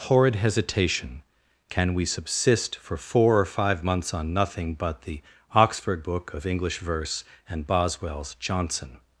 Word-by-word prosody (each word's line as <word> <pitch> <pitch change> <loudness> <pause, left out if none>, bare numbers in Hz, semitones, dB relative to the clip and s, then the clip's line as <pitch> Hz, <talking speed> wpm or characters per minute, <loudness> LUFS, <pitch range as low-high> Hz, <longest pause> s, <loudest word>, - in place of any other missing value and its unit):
Horrid 130 -3 +6
hesitation: 100 - 0 0.5
can 90 0 +1
we 90 -1 0
subsist - - +2
for - - -8
four 115 -3 +5
or 100 - +4
five 100 -2 0
months 90 -1 -1
on 80 0 -4
nothing 90 -4 -1
but 80 -2 -5
the 75 0 -9 0.3
"Oxford 110 -5 +4
Book 90 +2 -6
of 75 +3 -7
English 90 -1 -2
Verse" 80 -3 -4 0.2
and 75 -3 -7
Boswell's 80 -6 -1
Johnson? 85 -9 -3
90 Hz, 145 wpm, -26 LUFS, 80-100 Hz, 0.5 s, Horrid